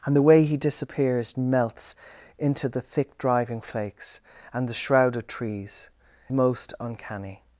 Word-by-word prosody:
And 140 Hz, +1 st, +3 dB
the 140 Hz, -, +7 dB
way 160 Hz, +1 st, +9 dB
he 150 Hz, 0 st, 0 dB
disappears 135 Hz, -4 st, 0 dB
melts 130 Hz, -3 st, 0 dB, 0.4 s
into 140 Hz, -2 st, +1 dB
the 125 Hz, 0 st, -5 dB
thick 135 Hz, +3 st, -4 dB
driving 120 Hz, -3 st, 0 dB
flakes 105 Hz, -2 st, -4 dB, 0.3 s
and 125 Hz, +1 st, -3 dB
the 120 Hz, -, -7 dB
shrouded 125 Hz, -2 st, +3 dB
trees 105 Hz, -4 st, -5 dB, 0.4 s
most 130 Hz, -2 st, +1 dB
uncanny. 100 Hz, -, -11 dB
125 Hz, 135 wpm, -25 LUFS, 115-135 Hz, 0.4 s, way